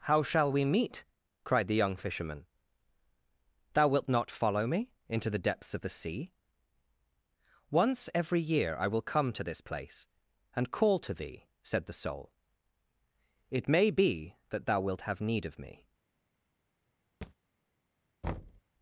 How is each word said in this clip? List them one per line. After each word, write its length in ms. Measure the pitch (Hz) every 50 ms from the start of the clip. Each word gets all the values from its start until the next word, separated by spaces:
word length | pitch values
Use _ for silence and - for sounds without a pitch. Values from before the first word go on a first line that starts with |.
| -
How 180 | - 151 156 143
shall 280 | - - 160 147 143
we 140 | 135 143 139
meet?" 380 | 139 160 226 247 - - - - _ _ _ _ _ _ _ _
cried 240 | - 127 120 101
the 80 | 92 107
young 200 | 110 104 98 95
Fisherman." 520 | - - 98 - - 85 78 76 73 78 _ _ _ _ _ _ _ _ _ _ _ _ _ _ _ _ _ _ _ _ _ _ _ _ _ _
Thou 140 | 151 151
wilt 220 | 143 135 139 - -
not 220 | 127 120 - -
follow 340 | - - 120 107 98 104 113
me 280 | 120 156 202 247 _ _ _ _
into 220 | - 113 113 - 110
the 160 | 101 101 -
depths 300 | 104 92 - - - -
of 80 | 95
the 80 | - 92
sea?"" 420 | - - - 82 82 107 165 - _ _ _ _ _ _ _ _ _ _ _ _ _ _ _ _ _ _ _ _ _ _ _ _ _ _ _ _
Once 380 | 139 160 185 254 262 - - 170 -
every 260 | 170 165 - 175 170
year 380 | 165 151 165 147 98 82 80
I 100 | 67 90
will 140 | 101 104 113
come 320 | - - - 156 143 127 110
to 100 | - 85
this 160 | 85 80 -
place, 480 | _ - - 71 67 - - - - _ _ _ _ _ _ _ _ _ _
and 160 | 123 123 -
call 280 | - - 226 214 196 170
to 140 | - - 90
thee," 360 | - 78 71 - - _ _ _ _
said 240 | _ - - 95 80
the 140 | - - -
Soul." 320 | - 85 69 69 - _ _ _ _ _ _ _ _ _ _ _ _ _ _ _ _ _ _ _ _ _ _ _ _ _
It 160 | 127 127 -
may 240 | - 147 170 208 220
be 460 | 151 185 196 160 95 80 78 92 - _ _ _
that 160 | - 101 -
thou 120 | - 107 98
wilt 220 | 95 98 95 -
have 200 | - - 98 -
need 240 | 107 107 113 107 -
of 140 | 80 - -
me." 300 | 67 62 - - _ _ _ _ _ _ _ _ _ _ _ _ _ _ _ _ _ _ _ _ _ _ _ _ _ _ _ _ - - _ _ _ _ _ _ _ _ _ _ _ _ _ _ _ _ _ _ - - - - - - - - _ _ _ _